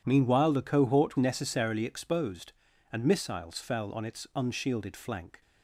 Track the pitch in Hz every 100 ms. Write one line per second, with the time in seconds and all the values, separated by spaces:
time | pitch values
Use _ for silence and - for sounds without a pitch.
0 | - 139 120 127 160 135 - 147 127 139
1 | 160 - 127 - 143 131 113 110 113 -
2 | - 170 131 87 - _ _ _ _ 113
3 | 127 196 - 95 85 - - 117 104 113
4 | 110 - - - 123 - 139 120 98 -
5 | - 101 85 - _ _